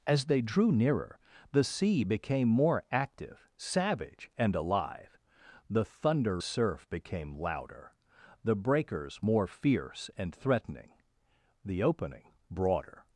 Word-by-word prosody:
As 145 -2 +4
they 140 -3 +3
drew 200 - +3
nearer, 135 - +2 0.3
the 140 0 +6
sea 195 - +2
became 125 +4 +1
more 140 +8 +4
active, 130 +1 -4
savage, - - -2
and - - +2
alive; - - -2 0.5
the 110 +1 +2
thunder 115 - 0
surf 105 - -1
became 75 -2 -8
louder, 85 +1 -7 0.5
the 115 0 +3
breakers 105 - -1
more 110 0 +3
fierce 125 +6 -1
and - - -5
threatening, - - -2 0.7
the 95 -1 -2
opening - - -1 0.2
broader. 95 0 -1
115 Hz, 120 wpm, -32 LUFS, 95-140 Hz, 0.7 s, the